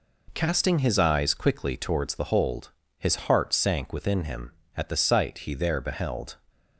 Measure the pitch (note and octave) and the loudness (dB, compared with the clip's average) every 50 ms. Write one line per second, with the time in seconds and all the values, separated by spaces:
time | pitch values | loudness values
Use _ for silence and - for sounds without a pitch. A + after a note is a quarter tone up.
0 | _ _ _ _ _ - - - E3 F3 F3 - - F#3 F3+ D3+ C3 B2+ G2 F#2+ | _ _ _ _ _ -14 -4 -2 -2 0 0 0 2 2 2 4 4 4 4 4
1 | F2 D#2+ D2+ D2 D2 C#2+ - - - C#3+ B2+ - - C#2+ B1+ - - - E2+ D2 | 4 6 4 4 2 0 -2 2 2 0 2 2 -4 -4 -4 -4 -2 0 0 0
2 | C#2+ C2+ - - C#2+ - A2 G#2 E2 C2 B1 A#1 - - _ _ _ _ _ _ | 0 -2 -4 -4 -2 2 2 2 2 2 -2 -6 -8 -14 _ _ _ _ _ _
3 | - F2 - - - - C3 G2 C#2 - - - - G2+ F2 D2 C#2 - - D2+ | -2 -2 -2 -2 0 2 2 2 2 0 -2 -2 0 0 0 -2 -4 -6 -8 -4
4 | - G2+ G2+ F#2+ D#2+ D2 B1 A#1 A#1 A#1 _ _ _ _ _ D#2 - - E2 - | -2 0 0 0 -2 -2 -6 -8 -8 -12 _ _ _ _ _ -8 -6 -4 -2 -2
5 | - - B2 A2 E2 - - - - - C#2+ C2+ E2+ E2+ D#2 C2+ C2 C#2 D2 - | 0 2 2 2 2 -2 -6 -10 -8 -8 -4 -2 0 0 0 -2 -2 -6 -4 -4
6 | F2+ D2 A#1+ A1+ - - - _ _ _ _ _ _ _ _ | -4 -4 -4 -6 -8 -12 -16 _ _ _ _ _ _ _ _